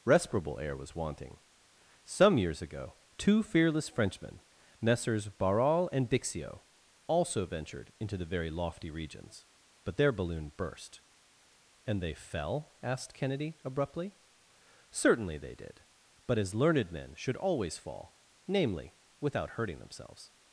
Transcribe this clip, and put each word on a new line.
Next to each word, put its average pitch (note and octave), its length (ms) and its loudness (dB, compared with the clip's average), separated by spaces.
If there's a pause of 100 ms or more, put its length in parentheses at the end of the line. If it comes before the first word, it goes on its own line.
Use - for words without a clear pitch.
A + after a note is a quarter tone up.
Respirable G#2 560 4
air D2 160 -4
was C2+ 200 -12
wanting. D2+ 420 -6 (640)
Some - 360 6
years E2+ 200 2
ago, D2 360 -10 (240)
two G#3+ 240 4
fearless E3 440 4
Frenchmen, - 540 -2 (400)
Messrs A2+ 460 2
Barral B2 640 2
and C3+ 180 0
Bixio, - 520 -4 (480)
also D#3+ 360 2
ventured D#2 540 -6
into G#2+ 180 -4
the F2+ 80 -4
very E2 240 -2
lofty E2+ 400 -4
regions; D2 560 -12 (380)
but F2+ 140 -6
their C#3+ 160 4
balloon E2+ 420 -4
burst," - 460 -8 (840)
"And G#2 160 0
they E2 120 -2
fell?" F#2 680 -6
asked B2+ 320 -6
Kennedy, C#3+ 520 -4
abruptly. C#3+ 500 -4 (760)
"Certainly G2+ 500 2
they C2+ 140 -10
did; - 300 -16 (440)
but A#2 120 4
as G2 160 -2
learned B2 380 4
men C#2 220 -10
should - 200 -4
always B2 420 -2
fall, - 480 -14 (220)
namely, B2 480 0 (240)
without B2 400 -2
hurting F2 220 -4
themselves." - 500 -18 (220)